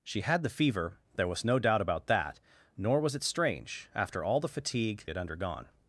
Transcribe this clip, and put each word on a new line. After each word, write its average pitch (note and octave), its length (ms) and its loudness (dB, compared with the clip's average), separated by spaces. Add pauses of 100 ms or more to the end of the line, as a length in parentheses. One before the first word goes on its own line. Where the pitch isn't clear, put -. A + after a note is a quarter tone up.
She - 180 -4
had E3 220 2
the C3 60 0
fever, G2 480 2 (180)
there F#2 120 2
was F2+ 180 -4
no B2 140 4
doubt A2 220 4
about E2+ 260 0
that, D#2+ 320 0 (380)
nor A2+ 220 2
was D3 160 0
it C3+ 80 -6
strange, - 720 -2
after F#2+ 300 -2
all A2 160 2
the D3 80 -2
fatigue A2+ 600 -2
had D#2+ 100 -4
undergone. E2+ 500 -4 (220)